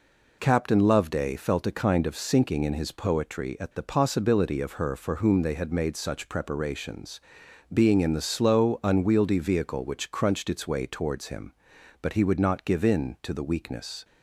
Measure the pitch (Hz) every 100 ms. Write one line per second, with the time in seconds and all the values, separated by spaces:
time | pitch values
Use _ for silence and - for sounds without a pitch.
0 | _ _ _ _ 135 123 - 104 104 110
1 | 80 78 69 67 - 90 104 - 107 87
2 | 78 - - 131 127 76 73 73 80 -
3 | 98 80 76 - 65 - 92 - - 143
4 | 139 - 104 113 80 71 67 - 73 67
5 | - 82 107 95 80 76 82 85 80 76
6 | - 78 - 87 - 73 73 69 - -
7 | - - _ - - - _ 95 110 101
8 | 82 78 - - 113 113 117 113 101 95
9 | 92 110 101 95 80 87 76 67 64 69
10 | - - 107 98 - 85 - 73 64 -
11 | 78 67 - 57 50 _ _ - - _
12 | - 107 98 90 95 92 - 87 110 95
13 | 65 - - 80 71 82 - 60 - -
14 | - _